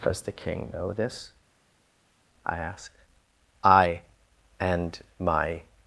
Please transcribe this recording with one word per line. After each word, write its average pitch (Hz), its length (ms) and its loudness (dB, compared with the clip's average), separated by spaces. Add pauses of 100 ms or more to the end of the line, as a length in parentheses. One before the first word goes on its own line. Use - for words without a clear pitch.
"Does - 200 -2
the - 100 -8
King - 420 -8
know 90 200 -6
this?" 113 360 -6 (1160)
I 85 140 -4
asked. 85 420 -12 (640)
"I 92 380 6 (580)
and 87 400 0 (220)
my 82 420 0 (240)